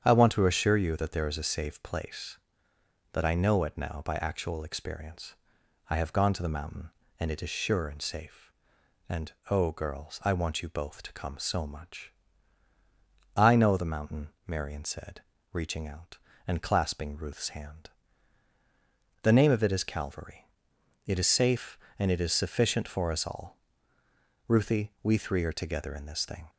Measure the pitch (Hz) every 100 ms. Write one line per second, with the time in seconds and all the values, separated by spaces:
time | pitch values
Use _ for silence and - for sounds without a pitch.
0 | 123 117 117 - 92 - 107 107 87 80
1 | 80 82 76 78 - - 76 - - 80
2 | - - - - _ _ _ _ _ _
3 | _ - 80 85 98 104 78 - 73 73
4 | 76 80 80 - - 82 78 - 80 80
5 | 78 80 - - _ _ _ _ _ 80
6 | 82 - 101 92 85 76 73 - 80 _
7 | _ _ 82 76 80 - - 101 76 73
8 | - 78 - - - _ _ _ _ _
9 | _ 87 80 _ - 101 85 80 78 69
10 | 73 - 101 92 85 - 85 - 73 -
11 | - - 71 67 - 90 76 73 80 -
12 | - _ _ _ _ _ _ _ _ _
13 | _ _ _ - 110 120 110 92 85 78
14 | 76 76 73 _ - 80 71 73 73 -
15 | - - _ _ _ 87 82 82 78 73
16 | 85 - _ _ - 87 - 95 80 -
17 | 76 73 78 73 - 78 73 78 - _
18 | _ _ _ _ _ _ _ _ _ _
19 | _ _ 110 117 151 117 107 95 - 85
20 | 71 - - - _ _ _ _ _ _
21 | - 92 - - 123 123 - - - -
22 | 98 87 85 - 95 - 117 117 - -
23 | 85 82 - - - _ _ _ _ _
24 | _ _ _ _ - 113 - 107 104 _
25 | 110 110 - 95 82 - 85 76 73 71
26 | 71 73 - 73 80